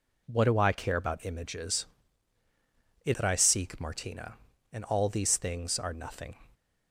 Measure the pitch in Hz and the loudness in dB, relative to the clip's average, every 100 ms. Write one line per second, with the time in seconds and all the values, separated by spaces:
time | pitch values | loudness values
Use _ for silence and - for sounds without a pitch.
0 | _ _ - 117 113 110 101 - - 87 | _ _ -2 4 6 6 4 4 0 0
1 | 80 82 95 85 85 87 82 - - _ | 0 -4 -6 -6 -8 -8 -4 -4 -4 _
2 | _ _ _ _ _ _ _ _ _ _ | _ _ _ _ _ _ _ _ _ _
3 | - 127 101 92 - 101 90 - 80 85 | -2 2 2 4 4 4 -2 -6 -8 -6
4 | - - - - - _ _ 113 - 107 | -10 -10 -12 -16 -20 _ _ -12 -2 2
5 | 101 107 95 - - 87 87 - 87 82 | 2 2 0 0 0 -4 -4 -4 -4 -6
6 | 78 - - - - _ _ _ _ | -10 -12 -14 -14 -20 _ _ _ _